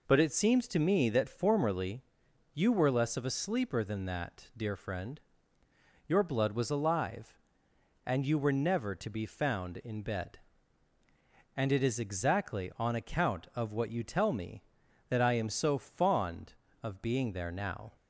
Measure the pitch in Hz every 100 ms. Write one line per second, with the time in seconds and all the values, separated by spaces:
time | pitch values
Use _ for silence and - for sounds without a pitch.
0 | - 139 160 - 214 254 - 156 156 202
1 | 117 113 - - 185 220 117 92 92 120
2 | _ _ _ _ _ 147 214 214 147 120
3 | 117 131 127 - - 233 - 120 101 101
4 | 95 90 87 - - 110 107 98 - 92
5 | 101 147 _ _ _ _ _ _ _ _
6 | - 180 180 123 107 110 117 147 156 165
7 | 98 - 110 _ _ _ _ _ _ _
8 | - 131 135 156 143 139 151 185 104 92
9 | 113 107 110 - 147 104 90 87 123 107
10 | 101 101 - - - _ _ _ _ _
11 | _ _ _ _ _ - 135 139 131 113
12 | 104 98 120 196 - 104 92 - 117 117
13 | - - 165 90 - - 113 107 110 117
14 | 113 165 214 123 90 104 _ _ _ _
15 | _ 127 123 120 110 - 156 139 - -
16 | 180 151 90 85 90 - _ _ 113 95
17 | 117 127 123 90 85 90 101 - 110 _